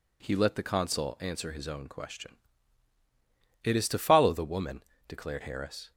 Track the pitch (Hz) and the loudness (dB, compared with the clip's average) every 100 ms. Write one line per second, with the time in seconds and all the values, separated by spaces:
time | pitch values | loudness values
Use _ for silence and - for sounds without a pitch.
0 | _ _ - 98 104 - - 98 90 - | _ _ -2 4 4 2 -2 0 0 -2
1 | 71 - 92 82 82 78 71 73 67 - | -4 -4 -6 -6 -8 -8 -8 -8 -10 -12
2 | - - - - _ _ _ _ _ _ | -12 -12 -16 -18 _ _ _ _ _ _
3 | _ _ _ _ _ _ 117 113 - 101 | _ _ _ _ _ _ 0 2 0 -2
4 | - 160 117 82 76 90 87 69 _ _ | 6 8 8 2 -2 -2 -4 -8 _ _
5 | - - 76 71 - 65 67 - - | -16 -10 -8 -8 -8 -8 -8 -12 -16